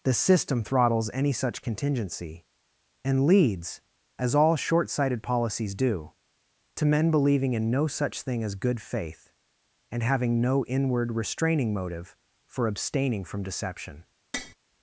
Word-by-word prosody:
The 130 Hz, -, +3 dB
"system" 140 Hz, -4 st, +3 dB
throttles 115 Hz, -2 st, +2 dB
any 140 Hz, +2 st, 0 dB
such 125 Hz, +1 st, -3 dB
contingency, 100 Hz, -, -4 dB, 0.6 s
and 135 Hz, 0 st, +2 dB
leads, 125 Hz, -, +3 dB, 0.4 s
as 125 Hz, 0 st, -1 dB
all 155 Hz, +3 st, +6 dB
short 165 Hz, +3 st, +1 dB
sighted 130 Hz, -5 st, 0 dB
policies 115 Hz, -4 st, -2 dB
do, 100 Hz, -11 st, -1 dB, 0.6 s
to 150 Hz, -, 0 dB
men 150 Hz, +2 st, +4 dB
believing 140 Hz, -3 st, +3 dB
in 110 Hz, -1 st, -1 dB
no 140 Hz, +6 st, +2 dB
such 145 Hz, -1 st, -2 dB
thing 125 Hz, -4 st, -3 dB
as 105 Hz, -2 st, -4 dB
good 125 Hz, +4 st, -1 dB
faith, 80 Hz, -5 st, -8 dB, 0.6 s
and 120 Hz, 0 st, -3 dB
having 120 Hz, -1 st, +1 dB
no 130 Hz, +2 st, +2 dB
inward 125 Hz, -2 st, 0 dB
restraining 120 Hz, +2 st, 0 dB
motive 90 Hz, -3 st, -6 dB, 0.3 s
for 125 Hz, -3 st, -3 dB
abstaining 115 Hz, -, -1 dB
from 100 Hz, +1 st, -6 dB
deception. 85 Hz, -4 st, -7 dB
125 Hz, 140 wpm, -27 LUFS, 110-140 Hz, 0.6 s, all